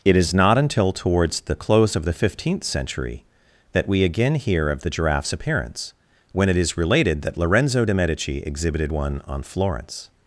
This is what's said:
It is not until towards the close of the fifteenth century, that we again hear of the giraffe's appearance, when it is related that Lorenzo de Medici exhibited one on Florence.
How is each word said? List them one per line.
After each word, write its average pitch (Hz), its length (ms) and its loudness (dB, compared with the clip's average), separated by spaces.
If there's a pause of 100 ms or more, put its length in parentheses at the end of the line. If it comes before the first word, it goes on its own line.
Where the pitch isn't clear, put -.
It 95 120 6
is 87 180 4
not 98 240 6
until 113 340 2
towards 87 500 0
the 78 140 -4
close 110 400 2
of 78 100 -4
the 85 80 0
fifteenth - 500 -2
century, 64 600 -6 (500)
that 92 140 0
we 95 160 4
again 110 300 2
hear 87 360 0
of 71 120 -4
the 87 80 -4
giraffe's 76 420 -2
appearance, - 640 -6 (380)
when 95 180 2
it 90 80 2
is 87 180 0
related 87 460 2
that - 160 -6
Lorenzo 117 480 2
de 104 100 0
Medici 78 520 -2
exhibited 78 480 -4
one 71 340 -4
on 69 160 -6
Florence. - 680 -6 (160)